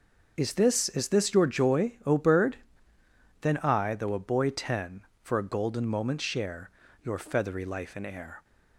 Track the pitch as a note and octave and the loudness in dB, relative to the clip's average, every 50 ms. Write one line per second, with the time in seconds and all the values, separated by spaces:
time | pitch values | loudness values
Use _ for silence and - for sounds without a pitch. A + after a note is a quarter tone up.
0 | _ _ _ _ _ _ _ - C#3 - - - G#3 B3 A#3+ - - - - C3+ | _ _ _ _ _ _ _ -4 -4 -2 2 4 4 4 4 2 -2 -2 -2 -4
1 | - - F#3+ G#3 G3 - - G3 F3 C#3 A2+ - C3 C3 C3 D3+ G3+ A#3 - _ | -2 2 2 2 2 4 4 4 4 4 2 2 4 4 4 2 0 -2 -4 _
2 | - C#3+ D3+ D3 - E3 D#3 E3+ G#3 C4 B3 - - _ _ _ _ _ _ _ | 0 2 2 4 6 6 6 6 4 2 -2 -8 -20 _ _ _ _ _ _ _
3 | _ _ _ _ _ _ _ _ - D3+ D3+ C#3 - D3 B2 G#2+ G2+ G#2 A2+ G#2 | _ _ _ _ _ _ _ _ 0 0 0 2 2 2 2 2 2 -2 -2 -4
4 | A2+ G#2 G2+ G2 F#2+ - B2 B2+ C3+ C#3 C3+ - - - B2+ G#2 F2+ F2 F#2 G2 | -2 -2 -2 -4 -2 0 0 2 2 0 -2 -4 -4 -4 -4 -4 -4 -8 -12 -18
5 | - _ _ _ _ - B2 G#2+ G2+ G2 - G#2 G#2 A2+ A2+ A#2+ A#2 A2+ A2 G#2+ | -20 _ _ _ _ -2 0 0 0 -2 -2 -2 -2 -2 -2 -2 -2 -2 -2 -2
6 | A2 B2 D3 D3 - - - C3+ G#2+ F2+ F2 E2+ F#2 - _ _ - - - _ | -2 -2 -4 -4 -6 -4 -4 -4 -4 -4 -8 -12 -16 -18 _ _ -20 -20 -20 _
7 | _ B2 G#2+ F#2+ - - - A#2+ G#2 G2 F#2 F#2 F#2+ F#2 F#2+ F#2+ F2 - - G2+ | _ -8 -6 -6 -6 -2 -2 -2 -2 -2 -4 -6 -6 -6 -6 -8 -8 -10 -10 -12
8 | G2+ G2+ F#2+ F#2 E2+ E2 - - _ _ _ _ _ _ _ | -12 -10 -10 -12 -14 -14 -16 -20 _ _ _ _ _ _ _